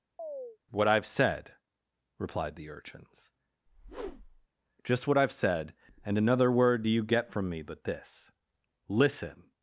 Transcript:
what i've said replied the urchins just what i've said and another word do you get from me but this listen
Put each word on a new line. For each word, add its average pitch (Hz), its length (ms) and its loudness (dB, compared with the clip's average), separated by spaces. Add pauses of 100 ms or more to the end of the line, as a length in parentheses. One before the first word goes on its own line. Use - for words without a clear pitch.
(720)
what 104 160 2
i've 107 180 4
said 87 500 -2 (600)
replied 80 380 -6
the 76 140 -14
urchins - 640 -20 (1500)
just 123 240 -2
what 143 100 4
i've 139 140 4
said 82 440 -2 (300)
and 104 120 0
another 123 340 4
word 123 320 4
do 110 80 -2
you 113 140 2
get 113 280 0
from 98 180 -4
me 82 140 -6
but 76 220 -14
this - 460 -10 (560)
listen 98 640 0 (120)